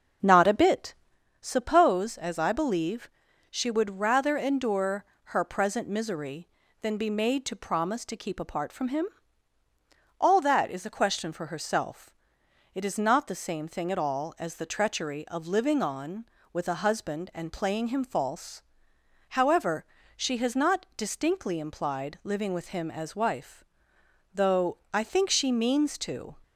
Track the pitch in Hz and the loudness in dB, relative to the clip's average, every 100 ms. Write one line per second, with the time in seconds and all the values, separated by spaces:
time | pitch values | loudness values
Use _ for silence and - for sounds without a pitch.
0 | _ _ 190 185 196 208 359 - - - | _ _ 8 8 8 6 6 4 -4 -20
1 | _ _ _ _ - 254 240 330 320 180 | _ _ _ _ -4 -4 4 6 6 4
2 | 214 - 175 165 160 233 302 180 160 233 | -2 -6 -6 0 0 0 0 0 0 -4
3 | - _ _ _ _ - 240 220 202 190 | -10 _ _ _ _ -6 -2 0 0 0
4 | 208 262 277 294 254 277 247 196 190 202 | 2 2 2 -2 0 0 0 0 0 -4
5 | - _ - 196 175 - 196 233 190 202 | -8 _ -4 -2 -2 0 0 0 -4 -4
6 | 220 165 143 143 - _ _ _ 220 214 | -4 -6 -6 -10 -14 _ _ _ -6 -2
7 | 220 208 220 269 - 214 - 165 170 233 | -2 0 0 0 -4 -10 -4 -2 -2 -4
8 | - 220 - 180 160 151 147 - 254 294 | -8 -10 -8 -8 -6 -4 -6 -6 -4 -2
9 | 381 _ _ _ _ _ _ _ _ _ | -4 _ _ _ _ _ _ _ _ _
10 | _ _ 320 381 285 254 - - 214 - | _ _ 6 6 6 2 2 -4 -10 0
11 | 202 - 165 - 156 156 - 170 131 - | 0 0 -6 -8 -8 -8 -2 -2 -2 -10
12 | - _ _ _ _ _ _ 190 196 196 | -20 _ _ _ _ _ _ -6 -4 0
13 | 214 262 285 185 - 160 160 - 170 190 | 4 4 2 -8 -6 -6 -6 -6 -4 -2
14 | 147 135 156 - 165 - 160 - 214 - | -2 -2 -6 -8 -10 -8 -10 -2 -2 -2
15 | 156 143 156 170 165 202 262 294 165 135 | -6 -8 -8 -8 -2 0 2 0 0 -4
16 | 147 202 233 _ _ 170 180 165 208 220 | -8 -10 -14 _ _ -6 -4 0 0 0
17 | - 151 185 - 165 - 196 208 233 269 | -4 -8 -8 -10 -10 -4 -2 -2 -2 -4
18 | 254 170 131 160 - - _ _ _ _ | -2 -2 -2 -6 -14 -18 _ _ _ _
19 | _ _ _ - 262 330 190 156 _ _ | _ _ _ 0 4 4 2 -4 _ _
20 | _ - - 247 247 262 311 370 - - | _ -8 -4 -2 0 2 2 2 -4 -8
21 | 208 - 311 381 220 165 151 - 151 135 | -8 -2 0 0 -2 -4 -6 -4 -4 -4
22 | 139 - - 202 208 180 - 190 160 156 | -6 -10 -6 -4 -2 -4 -4 -6 -6 -6
23 | 160 202 226 131 - - _ _ _ _ | -8 -2 -2 -2 -10 -20 _ _ _ _
24 | _ _ _ 185 196 185 175 - _ 202 | _ _ _ 0 4 4 2 -2 _ -2
25 | 220 370 392 - 269 240 233 285 294 - | 0 0 2 2 2 2 2 2 2 -2
26 | - 123 - 147 _ | -8 -8 -10 -18 _